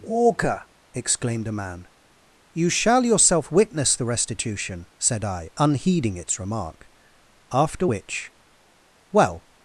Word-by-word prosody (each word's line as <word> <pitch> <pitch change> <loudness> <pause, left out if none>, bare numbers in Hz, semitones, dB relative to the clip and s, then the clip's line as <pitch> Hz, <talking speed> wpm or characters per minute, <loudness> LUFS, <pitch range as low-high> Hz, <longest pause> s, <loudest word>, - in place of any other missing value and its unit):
"Walker!" 230 +1 0 0.3
exclaimed 115 -3 -2
a - - -6
man. 90 -4 -9 0.6
"You 170 +1 0
shall 240 +8 +4
yourself 180 - +5
witness 155 - +3
the 130 - -5
restitution," 105 -6 -4
said 120 -4 +1
I, 90 -6 -7
unheeding 145 - +1
its 85 - -3
remark, 95 -5 -9 0.6
"after - - +1
which" - - -3 0.8
"Well!" - - +2
120 Hz, 110 wpm, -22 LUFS, -, 0.8 s, yourself